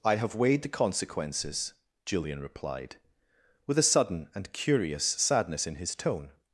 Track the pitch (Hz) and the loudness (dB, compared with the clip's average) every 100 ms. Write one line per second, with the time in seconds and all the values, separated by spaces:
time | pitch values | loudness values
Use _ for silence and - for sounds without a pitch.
0 | 110 107 113 110 123 143 139 - 113 - | 4 2 2 2 4 4 0 0 0 0
1 | - - 76 71 78 - - _ _ _ | -4 -4 -4 -4 -6 -6 -8 _ _ _
2 | - 95 76 71 69 - 71 65 65 - | -4 -2 -2 -6 -8 -8 -8 -6 -10 -16
3 | _ _ _ _ _ _ - 143 147 156 | _ _ _ _ _ _ 0 4 6 4
4 | 127 85 73 101 92 - - 139 85 73 | 4 -2 -6 -10 -10 -6 2 2 2 -2
5 | - - - 131 87 76 85 76 87 - | -2 0 2 2 2 -4 -4 -6 -8 -4
6 | 165 90 71 _ _ | -4 -4 -8 _ _